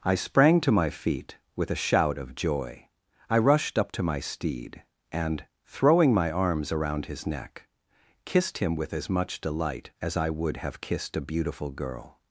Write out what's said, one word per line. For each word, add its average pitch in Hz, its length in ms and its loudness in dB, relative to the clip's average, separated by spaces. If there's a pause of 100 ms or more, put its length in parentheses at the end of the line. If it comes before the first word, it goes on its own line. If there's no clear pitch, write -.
I 95 120 4
sprang 151 460 4
to 135 100 2
my 87 180 4
feet - 480 -4 (180)
with 87 140 -2
a 90 60 -2
shout 80 420 2
of 64 160 -10
joy. 69 540 -4 (420)
I 113 80 4
rushed 139 400 2
up 107 160 0
to 98 100 -4
my 78 160 0
steed, 64 600 -6 (300)
and, 80 340 -2 (220)
throwing 151 440 4
my 85 200 2
arms 82 400 0
around 76 340 -2
his - 220 -8
neck, 69 400 -8 (580)
kissed - 320 0
him 82 180 0
with 78 180 -4
as 80 180 -4
much 90 300 -2
delight 78 500 -4 (100)
as 85 160 -4
I 80 140 0
would 78 260 -2
have - 240 -6
kissed - 340 -6
a 80 60 0
beautiful 76 480 -4
girl. 65 480 -8 (140)